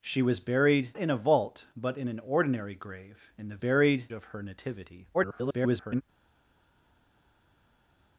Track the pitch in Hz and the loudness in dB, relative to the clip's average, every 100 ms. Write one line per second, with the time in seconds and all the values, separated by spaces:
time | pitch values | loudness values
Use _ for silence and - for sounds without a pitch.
0 | - 135 123 113 - 127 143 143 123 - | -2 0 2 0 0 4 4 4 0 -4
1 | 170 127 117 147 107 - - 120 127 139 | -2 0 4 4 2 -8 -20 -6 -6 -4
2 | 123 113 110 147 151 120 101 95 104 92 | -6 -6 -2 0 2 0 -4 -10 -12 -14
3 | 95 104 - - 107 101 120 135 147 135 | -16 -20 -20 -14 -12 -4 0 4 4 4
4 | 117 110 - 107 101 92 135 107 92 87 | -4 -14 -12 -10 -10 -8 -10 -10 -14 -18
5 | 95 - 98 - 127 123 127 113 107 120 | -4 0 0 -2 -4 0 2 2 0 -4
6 | - _ _ _ _ _ _ _ _ _ | -4 _ _ _ _ _ _ _ _ _
7 | _ _ _ _ _ _ _ _ _ _ | _ _ _ _ _ _ _ _ _ _
8 | _ | _